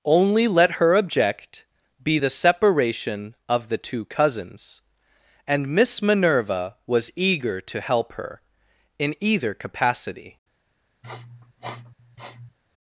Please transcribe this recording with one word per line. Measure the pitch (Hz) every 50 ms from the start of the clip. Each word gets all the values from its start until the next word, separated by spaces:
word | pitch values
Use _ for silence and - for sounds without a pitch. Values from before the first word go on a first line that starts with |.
| _
Only | 151 151 175 190 202 208 220 233
let | 226 190 170 175 180
her | 165 - 170 165 180
object | 208 208 165 - 139 110 101 104 - - _ - - _ _ _ _ _ _ _ _
be | 127 151 156
the | 151 135 135
separation | - - - 175 180 - 214 208 180 147 127 117 113 - - 120 107 101 104 107 117 _ _ -
of | 120 123 113
the | 110 113
two | 107 - - - 117 104
cousins | _ - - 151 151 120 110 87 92 92 104 - - - - _ _ _ _ _ _ _ _ _ _ _ _ _
and | - 143 143 139
Miss | 135 147 185 240 247 - -
Minerva | 202 208 208 202 185 165 147 127 107 98 98 92 90 95 - _ _
was | - 123 120 110 - _
eager | 170 185 190 185 151 123 113 95 92
to | _ - - 107
help | - - 131 117 113 _ -
her, | - - - - _ _ _ _ _ _ _ _ _ _ _ _ -
in | 143 147 156 _
either | 202 214 220 185 123 107 98
capacity. | _ - 101 - - 131 123 123 - - 104 90 - 71 - - _ _ _ _ _ _ _ _ _ _ _ _ _ - - - 123 - - - - - _ _ _ - - - - - - - _ _ _ _ - - - 120 120 120 120 _ _ _ _ _ _